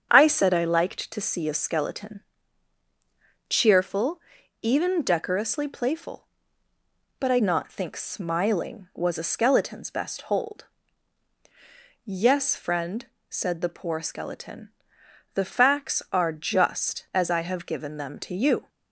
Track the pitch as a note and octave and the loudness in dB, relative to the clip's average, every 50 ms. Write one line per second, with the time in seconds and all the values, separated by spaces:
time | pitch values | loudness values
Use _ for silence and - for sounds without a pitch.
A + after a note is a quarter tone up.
0 | _ _ A3+ C4 D4+ D4+ - - G3+ F#3 F3+ E3+ E3+ E3 E3+ E3 F3 F#3 - - | _ _ 8 8 8 8 4 4 2 4 4 2 2 2 2 2 0 0 -4 -10
1 | - - - G#3 G3 - - F3 D#3 D3+ D3 - - - - D#3+ D3 - - - | -12 -8 -8 -8 -6 -6 -6 -4 -4 -4 -4 -4 -6 -2 -2 -2 -2 -2 -6 -8
2 | - - G#3 G3+ _ _ _ _ _ _ _ _ _ _ _ _ _ _ _ _ | -12 -12 -14 -16 _ _ _ _ _ _ _ _ _ _ _ _ _ _ _ _
3 | _ _ _ _ _ _ _ _ _ _ - - - A3+ G3 F#3 F#3 - - G3 | _ _ _ _ _ _ _ _ _ _ -2 4 6 6 6 6 4 2 -2 -2
4 | A3 C#4+ F4 _ _ _ - - _ _ _ _ - A3 B3 D4 E4+ F4+ F#4 F4+ | -2 -2 -2 _ _ _ -20 -20 _ _ _ _ 0 2 2 2 2 2 0 0
5 | C4 - F3 D#3+ - - F3+ G3 A3 A3 - - D4 C#4+ C#4+ - A#3+ B3+ D#4+ D#4+ | 2 2 0 0 2 -2 -2 -2 -2 -2 -4 -4 -4 -4 -4 -2 -2 -2 -2 -2
6 | - - - - _ _ _ _ _ _ _ _ _ _ _ _ _ _ _ _ | -6 -12 -12 -12 _ _ _ _ _ _ _ _ _ _ _ _ _ _ _ _
7 | _ _ _ _ C#4 B3+ B3+ B3 A3 F#3+ E3+ D3 - - - - F#3 F#3+ - - | _ _ _ _ 0 2 2 4 4 4 2 0 0 -4 -6 -6 -6 -6 -6 -12
8 | - - - - E3+ E3+ E3 E3+ F#3+ A3 G#3+ F3 - C3+ - - F3+ _ _ - | -12 -12 -10 -8 -4 -2 0 0 2 2 0 0 -2 -6 -10 -14 -18 _ _ -2
9 | E3+ F3 E3+ - E3 - - - A3+ B3+ C#4+ A3 - - - - D#3 - - G#2 | -2 -2 0 -2 -4 -6 -2 0 2 4 4 4 2 0 -10 -12 -14 -8 -6 -6
10 | F2 - - - - - G#3 F#3+ - - - - - _ _ _ _ _ _ _ | -6 -6 -10 -14 -4 -2 -2 -2 -2 -4 -10 -16 -20 _ _ _ _ _ _ _
11 | _ _ _ _ _ _ _ _ _ _ _ _ - - - - - - _ _ | _ _ _ _ _ _ _ _ _ _ _ _ -20 -20 -20 -20 -20 -20 _ _
12 | _ A3+ F#3+ F3+ G3+ A#3+ C#4 C#4+ C#4 - - - - - F3 F3 E3+ E3+ F#3+ A#3+ | _ -8 -4 2 4 4 4 4 2 -2 -4 -4 -2 -2 0 0 0 -2 -6 -8
13 | - _ _ _ _ _ - - - F3+ F3 E3 F3 F3 - - - E3+ D#3+ D#3+ | -8 _ _ _ _ _ -8 -4 -2 -2 -2 -2 -2 -4 -4 -6 -4 -4 -4 -2
14 | D#3+ - - - D#3 D3+ - _ - F3+ - - - - _ _ _ _ _ _ | -4 -6 -8 -6 -8 -8 -8 _ -12 -14 -12 -14 -14 -18 _ _ _ _ _ _
15 | - - - - _ _ _ F#3+ F#3+ - - - B3+ C#4 C#4+ C#4+ C#4 - - - | -20 -20 -20 -20 _ _ _ -2 -2 -2 4 4 6 6 6 2 -4 -8 -8 -8
16 | - _ - F#3 F3 E3 D#3+ D#3 - - G#3+ F#3 F3 - - - - - - - | -6 _ 0 0 0 0 -2 -4 -8 -2 2 2 2 2 0 -6 -8 -8 -8 -10
17 | - _ - F#3 F3+ D#3+ F3 E3 E3+ F3 F#3 F3 E3+ - E3 C3 D3+ D3 D3+ D3+ | -14 _ -2 -2 0 0 -2 -2 -2 -4 -6 -6 -6 -6 -6 -6 -6 -8 -8 -8
18 | C#3+ C3+ D3 - - - F3 F#3+ A#3 D4+ B3+ - - _ _ _ _ _ | -8 -8 -10 -12 -10 -8 -4 0 2 2 2 0 -2 _ _ _ _ _